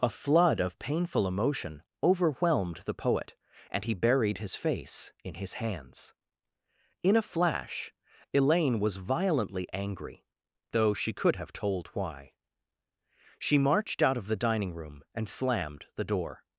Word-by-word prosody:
A 125 Hz, -, +5 dB
flood 165 Hz, +7 st, +4 dB
of 90 Hz, -1 st, -1 dB
painful 165 Hz, -, 0 dB
emotion 95 Hz, -, -2 dB, 0.2 s
overwhelmed 165 Hz, -, +3 dB
the -, -, -2 dB
poet, -, -, -1 dB, 0.3 s
and 100 Hz, -, -2 dB
he 115 Hz, -1 st, 0 dB
buried 110 Hz, -1 st, +3 dB
his 100 Hz, -2 st, -2 dB
face -, -, -2 dB
in -, -, -7 dB
his 95 Hz, +1 st, -4 dB
hands. 85 Hz, -, -5 dB, 0.9 s
In 200 Hz, +5 st, +6 dB
a -, -, +5 dB
flash, 175 Hz, -4 st, -1 dB, 0.4 s
Elaine 140 Hz, -4 st, +4 dB
was 105 Hz, -2 st, +1 dB
violently 105 Hz, -, 0 dB
angry, 100 Hz, 0 st, -6 dB, 0.5 s
though 110 Hz, -2 st, +4 dB
she -, -, -1 dB
could -, -, +2 dB
have -, -, -9 dB
told 95 Hz, -4 st, -3 dB
why. 75 Hz, -9 st, -6 dB, 1.1 s
She 145 Hz, -, +4 dB
marched 145 Hz, +10 st, +2 dB
out 130 Hz, -, +5 dB
of 105 Hz, -5 st, -6 dB
the 110 Hz, -1 st, 0 dB
dining 105 Hz, -5 st, 0 dB
room 75 Hz, -3 st, -11 dB
and 110 Hz, -2 st, -4 dB
slammed 90 Hz, -, -1 dB
the -, -, -3 dB
door. -, -, -3 dB
110 Hz, 145 wpm, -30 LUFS, 95-145 Hz, 1.1 s, In